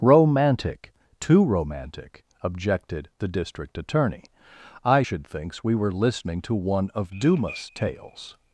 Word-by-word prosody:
"Romantic! 140 Hz, 0 st, +5 dB, 0.3 s
too 185 Hz, +6 st, +6 dB
romantic!" 75 Hz, -, -5 dB, 0.2 s
objected 90 Hz, -3 st, -4 dB
the -, -, -3 dB
District -, -, -7 dB
Attorney. -, -, -1 dB, 0.6 s
"I 135 Hz, +2 st, +6 dB
should 95 Hz, -, -2 dB
thinks 80 Hz, +2 st, -10 dB
we 115 Hz, -1 st, +1 dB
were 105 Hz, -2 st, 0 dB
listening 90 Hz, -4 st, -2 dB
to 115 Hz, -, -3 dB
one 95 Hz, -1 st, -1 dB
of 100 Hz, -2 st, -6 dB
Dumas' 145 Hz, -, +1 dB
tales." -, -, -8 dB
100 Hz, 125 wpm, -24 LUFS, 90-130 Hz, 0.6 s, too